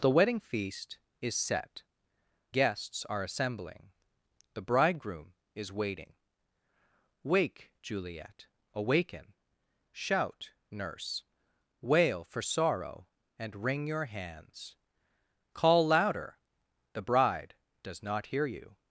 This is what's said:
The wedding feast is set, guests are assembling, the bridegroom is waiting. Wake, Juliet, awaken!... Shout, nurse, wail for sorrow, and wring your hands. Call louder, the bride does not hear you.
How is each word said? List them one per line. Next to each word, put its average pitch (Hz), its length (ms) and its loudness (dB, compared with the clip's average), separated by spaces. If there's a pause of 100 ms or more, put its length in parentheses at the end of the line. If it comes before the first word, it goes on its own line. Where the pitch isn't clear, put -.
The 135 80 6
wedding 202 300 6
feast - 580 -6 (240)
is 120 140 -4
set, - 480 -4 (680)
guests - 580 0
are 101 160 -4
assembling, 101 680 -6 (640)
the 107 80 -8
bridegroom 117 720 2 (240)
is 101 160 -8
waiting. 101 400 -4 (1120)
Wake, 165 480 0 (100)
Juliet, 87 640 -10 (260)
awaken!... 113 580 0 (640)
Shout, - 580 -2 (180)
nurse, - 540 -8 (580)
wail 123 420 2
for - 160 -6
sorrow, 107 680 -2 (320)
and 110 160 -8
wring 135 320 -2
your 156 200 -4
hands. 90 720 -12 (760)
Call 165 340 6
louder, 170 520 2 (560)
the 107 80 -6
bride 120 500 2 (300)
does 92 200 -12
not 104 240 -4
hear 143 200 -2
you. 101 300 -10 (140)